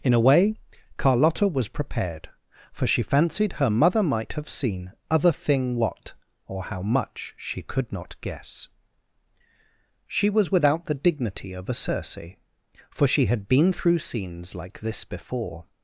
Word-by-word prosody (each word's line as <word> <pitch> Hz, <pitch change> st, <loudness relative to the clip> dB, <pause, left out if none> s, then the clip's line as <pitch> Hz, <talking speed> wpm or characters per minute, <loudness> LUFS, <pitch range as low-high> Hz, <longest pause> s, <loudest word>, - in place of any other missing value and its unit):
In 125 Hz, -, +2 dB
a 120 Hz, -, +4 dB
way 170 Hz, -, +5 dB, 0.4 s
Carlotta 150 Hz, +9 st, +3 dB
was 135 Hz, -, 0 dB
prepared, 90 Hz, -, -6 dB, 0.4 s
for -, -, -3 dB
she -, -, +3 dB
fancied 170 Hz, +7 st, +2 dB
her 135 Hz, -4 st, 0 dB
mother 175 Hz, -, +3 dB
might 115 Hz, -, -2 dB
have 150 Hz, 0 st, -3 dB
seen 95 Hz, -8 st, +3 dB, 0.2 s
other 160 Hz, +2 st, +4 dB
thing 130 Hz, -5 st, -1 dB
what 115 Hz, -2 st, -4 dB, 0.3 s
or 95 Hz, 0 st, -7 dB
how 90 Hz, -, -7 dB
much 115 Hz, +7 st, -3 dB
she -, -, -6 dB
could -, -, -5 dB
not -, -, -9 dB
guess. -, -, -4 dB, 1.4 s
She 205 Hz, -, +1 dB
was 210 Hz, -2 st, +1 dB
without 165 Hz, -2 st, +2 dB
the 155 Hz, -, -2 dB
dignity 130 Hz, -, -2 dB
of 90 Hz, 0 st, -10 dB
a -, -, -1 dB
Circe, 85 Hz, +3 st, +1 dB, 0.5 s
for -, -, +1 dB
she -, -, +3 dB
had 105 Hz, -5 st, -2 dB
been 150 Hz, -, +4 dB
through 170 Hz, -1 st, +1 dB
scenes 90 Hz, -, +2 dB
like 90 Hz, +2 st, -11 dB
this 110 Hz, 0 st, +3 dB
before. 100 Hz, -10 st, -8 dB
130 Hz, 155 wpm, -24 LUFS, 100-165 Hz, 1.4 s, way